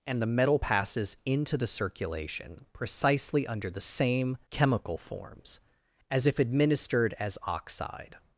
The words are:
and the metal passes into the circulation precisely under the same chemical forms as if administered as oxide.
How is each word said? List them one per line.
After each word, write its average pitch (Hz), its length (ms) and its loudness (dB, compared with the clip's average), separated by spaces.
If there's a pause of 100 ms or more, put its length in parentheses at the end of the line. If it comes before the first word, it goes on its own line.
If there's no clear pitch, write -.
and 127 140 -2
the 110 40 2
metal 127 340 4
passes 101 680 0
into 143 320 0
the 120 100 -2
circulation 85 1040 -6
precisely 139 760 0
under 107 220 -6
the 92 120 -6
same 127 560 2 (140)
chemical 120 460 0
forms - 640 -12 (520)
as 135 160 4
if 139 120 2
administered 131 800 2
as 107 260 -2
oxide. - 720 -6 (200)